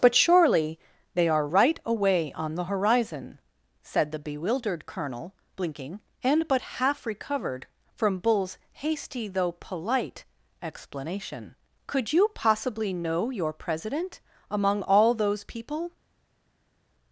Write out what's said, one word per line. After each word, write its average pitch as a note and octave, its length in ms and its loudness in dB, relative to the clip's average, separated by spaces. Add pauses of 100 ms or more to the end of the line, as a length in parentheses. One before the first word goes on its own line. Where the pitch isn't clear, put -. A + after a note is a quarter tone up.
"But A#3+ 140 6
surely G#3 640 4 (340)
they E3+ 160 2
are D#3 180 2
right G#3 400 4
away G3 460 2
on D#3 240 -4
the E3+ 160 -4
horizon," G3 680 -2 (420)
said D3+ 300 0
the D#3 80 -6
bewildered E3+ 680 -4
Colonel, C#3 480 -8 (220)
blinking E3 460 -6 (200)
and D#4 260 2
but C4 140 2
half - 460 -4
recovered G#3+ 600 -4 (280)
from F#3+ 260 0
Bull's G3+ 380 0 (160)
hasty C4+ 560 -4
though F3+ 220 0
polite F#3+ 760 -4 (360)
explanation. C#3+ 920 -8 (300)
"Could B3+ 260 -2
you F#4 220 4
possibly G#3+ 580 0
know E3+ 380 -2
your F3 240 -2
President A3+ 680 -4 (300)
among G3+ 320 0
all G#3+ 320 6
those G#3 320 0
people?" D#4+ 460 -6 (1200)